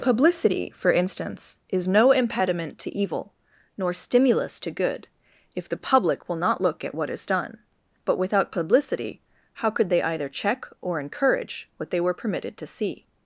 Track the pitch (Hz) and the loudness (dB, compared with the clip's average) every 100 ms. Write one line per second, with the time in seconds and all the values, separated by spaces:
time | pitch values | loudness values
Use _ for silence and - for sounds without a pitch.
0 | - 226 302 349 - - - - - - | 2 4 4 4 2 0 -4 -2 2 2
1 | 185 - 165 - - - _ 185 180 196 | 2 -2 -6 -4 -6 -6 _ -2 2 4
2 | 254 247 233 214 185 175 160 - - - | 4 4 2 0 -2 -2 -6 -8 -8 -4
3 | 196 139 - _ _ _ _ - 180 180 | -4 -4 -8 _ _ _ _ -6 -2 -2
4 | - 247 269 175 147 - 175 160 175 85 | 2 4 6 4 0 -4 -4 -2 -2 -2
5 | - _ _ _ _ - - - - 262 | -10 _ _ _ _ -10 -6 -8 2 2
6 | 180 139 - 165 180 240 180 - - 151 | 4 -2 -4 -2 0 2 0 -2 -8 -6
7 | 151 120 - 185 - - _ _ _ _ | -4 -4 -2 -2 -4 -14 _ _ _ _
8 | - 160 185 202 - 175 160 247 - 160 | -2 0 2 2 0 -4 2 2 2 -4
9 | 110 - _ _ _ - 220 220 185 175 | -6 -10 _ _ _ -4 -2 0 2 2
10 | - 160 139 - 202 247 - - 180 165 | 0 -2 -6 -2 -2 -4 -8 -10 -6 -4
11 | 143 - 269 165 - - - _ 156 175 | -6 0 2 2 -2 -12 -14 _ -4 0
12 | 175 180 226 160 - - 151 - 208 - | 0 -2 -4 -4 -6 -8 -6 -2 -4 -6
13 | _ _ | _ _